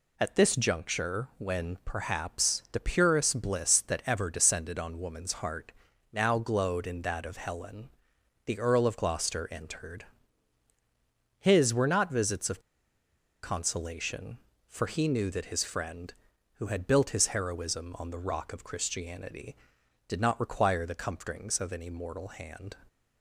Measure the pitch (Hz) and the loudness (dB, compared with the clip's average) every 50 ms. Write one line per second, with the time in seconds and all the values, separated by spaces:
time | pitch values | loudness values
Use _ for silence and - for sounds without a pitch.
0 | _ _ _ _ 113 - - - 302 - - 131 117 113 90 82 80 - - - | _ _ _ _ -2 2 6 6 6 6 6 2 2 2 0 0 -2 -4 -2 -2
1 | 82 87 90 104 127 - - - 101 95 92 90 85 85 90 - _ - - 104 | -2 -2 -2 -4 -6 -6 -10 -8 -4 -2 -2 0 0 -2 -6 -6 _ -6 -4 -4
2 | - - 98 80 98 92 _ - - - - - - - - 120 - - - 175 | -2 -2 -2 -2 -2 -6 _ 0 0 0 0 -2 -6 -6 -6 -2 -2 0 4 4
3 | 180 175 160 151 139 - - 120 - 98 98 85 82 - - - - - 95 80 | 6 6 6 4 2 2 0 0 -2 -2 -2 0 4 4 4 4 4 2 -2 -2
4 | - - 123 98 98 85 80 87 - - 104 87 82 85 85 85 82 82 82 82 | 0 -2 0 0 0 -2 2 4 4 4 4 2 -2 -4 -4 -4 -6 -6 -6 -6
5 | 90 87 80 80 87 92 - - - 87 80 80 - - - - - _ _ _ | -8 -8 -8 -8 -8 -8 -6 -4 -4 -6 -6 -6 -10 -14 -20 -20 -20 _ _ _
6 | _ _ - 104 110 113 117 117 113 - 113 101 95 92 90 87 87 92 87 87 | _ _ -2 0 2 4 2 2 2 2 2 2 2 2 0 -2 -2 -4 -6 -4
7 | 85 87 85 82 82 85 90 - - 101 87 85 90 98 101 104 120 135 - _ | -2 -2 -4 -2 -6 -8 -10 -6 -6 -6 -6 -6 -8 -10 -12 -14 -14 -16 -20 _
8 | _ _ _ _ _ _ _ _ _ - 110 101 117 120 123 123 120 117 107 - | _ _ _ _ _ _ _ _ _ -4 -4 0 2 4 4 6 6 4 2 2
9 | 107 87 82 85 - - - 85 82 - - 80 80 78 - - - 80 87 - | 0 0 2 0 -2 -2 -2 -4 -6 -6 -8 -10 -10 -10 -12 -12 -12 -12 -12 -14
10 | - - _ _ _ _ _ _ _ _ _ _ _ _ _ _ _ _ _ _ | -16 -20 _ _ _ _ _ _ _ _ _ _ _ _ _ _ _ _ _ _
11 | _ _ _ _ _ _ _ _ - 185 202 175 139 120 117 120 127 143 170 202 | _ _ _ _ _ _ _ _ 6 8 8 10 8 6 4 4 4 4 4 2
12 | 202 180 135 120 107 98 101 92 - - 95 - _ _ _ _ _ _ _ _ | 2 2 2 2 2 2 0 -2 -2 -4 -4 -6 _ _ _ _ _ _ _ _
13 | _ _ _ _ _ _ _ _ - - 98 85 85 - - 87 80 82 82 82 | _ _ _ _ _ _ _ _ -6 -4 -4 -2 -2 -2 -2 -2 -4 -6 -6 -6
14 | - - - - 92 107 117 - _ _ _ _ _ _ - - 117 - - 156 | -6 -6 -6 -6 -8 -10 -12 -14 _ _ _ _ _ _ -4 -4 -4 -2 2 2
15 | 156 156 139 117 101 95 90 92 - - - - - - - 95 80 82 82 85 | 2 4 4 2 2 0 0 -2 -6 -2 -4 -4 -4 -2 -4 -4 -4 -4 -8 -10
16 | 87 - - - _ _ _ _ _ _ _ _ 117 98 107 92 90 - 131 139 | -12 -14 -14 -20 _ _ _ _ _ _ _ _ -4 -4 -2 -4 0 4 4 4
17 | 131 - - 101 - - - 107 92 90 87 85 85 85 - 82 82 87 87 - | 4 4 2 0 0 2 2 -2 -2 -2 -4 -4 -4 -4 -4 -4 -6 -10 -10 -8
18 | 85 85 85 87 87 95 87 78 - - - 87 - - - - - - - 95 | -8 -8 -6 -4 -4 -2 -2 -4 -4 -8 -12 -12 -10 -10 -6 -4 -4 -4 -4 -6
19 | 85 87 87 92 98 - - - - - - - - _ _ _ _ _ _ _ | -6 -8 -10 -10 -10 -10 -10 -12 -14 -14 -16 -18 -20 _ _ _ _ _ _ _
20 | _ - - 90 113 117 117 - 120 - - - 110 98 95 85 85 87 85 - | _ -6 -2 2 2 2 2 2 -2 -4 2 4 4 4 4 2 -2 -4 -6 -4
21 | - 101 87 - - - 78 - - 107 - - 98 90 92 82 82 87 85 85 | -4 -6 -6 -4 -6 -8 -8 -8 -4 -4 -2 -2 -2 -4 -6 -8 -8 -8 -8 -8
22 | 85 85 82 90 90 104 - - 87 80 78 - 95 98 - - - - _ _ | -8 -8 -8 -8 -10 -10 -10 -12 -12 -12 -12 -12 -12 -12 -12 -14 -18 -20 _ _
23 | _ _ _ _ | _ _ _ _